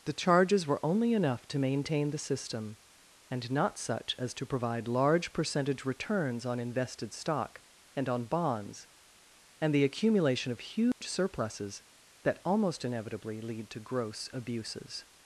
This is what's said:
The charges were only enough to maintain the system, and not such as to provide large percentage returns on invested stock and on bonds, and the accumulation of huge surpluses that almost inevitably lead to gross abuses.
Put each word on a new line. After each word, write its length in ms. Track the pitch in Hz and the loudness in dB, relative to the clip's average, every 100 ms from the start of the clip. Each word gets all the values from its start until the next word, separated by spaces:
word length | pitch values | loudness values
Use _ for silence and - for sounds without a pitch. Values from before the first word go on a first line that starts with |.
The 80 | - | -4
charges 520 | - 180 175 185 202 | -2 6 8 8 4
were 180 | 151 143 | 4 0
only 300 | 151 202 233 | 2 2 4
enough 340 | 226 156 123 - | 4 4 0 -2
to 100 | 143 | 0
maintain 500 | 135 139 139 151 147 | 2 0 0 0 0
the 80 | 147 | -2
system, 600 | - 135 - 117 107 107 - - - - - | -2 -4 -2 -8 -8 -12 -20 -20 -20 -20 -8
and 220 | 127 117 | -6 -2
not 260 | 135 180 - | 0 0 -2
such 380 | - 113 - - | -4 -4 -4 -4
as 160 | 123 | -6
to 120 | - 131 | -6 -4
provide 400 | 131 117 117 110 | -2 -2 -2 0
large 440 | 123 139 170 - | 2 4 4 2
percentage 540 | - 156 151 139 131 | -4 -2 0 0 -2
returns 580 | 135 127 - 208 139 120 | -2 -4 -2 0 0 -2
on 160 | 120 123 | -2 -2
invested 540 | 120 120 127 - 110 | -2 -2 -2 -6 -8
stock 480 | - - 147 - - - - - | -6 -2 0 -2 -8 -20 -20 -8
and 140 | - 131 | -4 0
on 160 | 123 | -2
bonds, 600 | 113 165 165 113 101 - - - - - - - - - | 0 0 2 0 -4 -14 -18 -20 -20 -20 -20 -20 -20 -2
and 160 | 156 | 2
the 80 | 143 | 4
accumulation 680 | 139 - 220 214 151 127 123 | 4 4 4 4 4 2 -2
of 80 | 117 | -6
huge 480 | - - 233 - - | -4 2 2 2 -4
surpluses 760 | - 185 - 110 - 101 - - - - - | -2 -2 0 -4 -4 -8 -8 -18 -20 -20 -2
that 180 | 143 - | -2 0
almost 400 | 165 208 196 - | 0 2 2 -2
inevitably 580 | 123 120 107 107 110 107 | -4 -4 -6 -8 -6 -6
lead 280 | 113 113 107 | -6 -8 -8
to 100 | 113 | -12
gross 480 | 107 127 110 110 - | -4 -2 -2 -6 -8
abuses. 720 | 131 120 117 107 - - - - - | -8 -4 -6 -6 -10 -10 -14 -14 -20